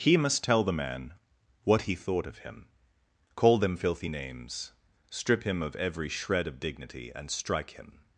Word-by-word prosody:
He 165 +4 +8
must 140 -3 +3
tell 115 -2 +5
the 95 -2 0
man 65 -5 -5 0.5
what 105 +2 +5
he 95 - -1
thought 90 0 -3
of - - -13
him, - - -15 0.7
call 115 0 +7
them 95 -3 +1
filthy 85 0 -2
names, 65 -5 -7 0.4
strip 120 -2 +1
him 95 -5 -1
of 75 -2 -5
every 85 -4 -3
shred - - -1
of 65 - -9
dignity - - -8
and 75 -1 -11
strike - - -2
him. - - -19
90 Hz, 175 wpm, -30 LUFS, 70-110 Hz, 0.7 s, He